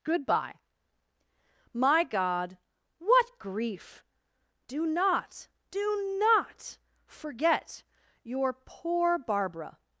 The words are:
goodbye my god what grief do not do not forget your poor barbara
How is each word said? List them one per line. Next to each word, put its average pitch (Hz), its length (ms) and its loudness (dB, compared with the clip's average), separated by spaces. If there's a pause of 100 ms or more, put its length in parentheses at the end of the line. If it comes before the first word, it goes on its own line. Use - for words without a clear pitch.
goodbye 196 520 -2 (1160)
my 277 300 4
god 180 540 -2 (420)
what 480 400 4
grief 202 640 -6 (640)
do 302 180 -4
not 339 640 -2 (220)
do 403 500 -2
not 427 580 0 (280)
forget 285 800 -2 (400)
your 254 300 -2
poor 349 640 -2
barbara 190 600 -4 (240)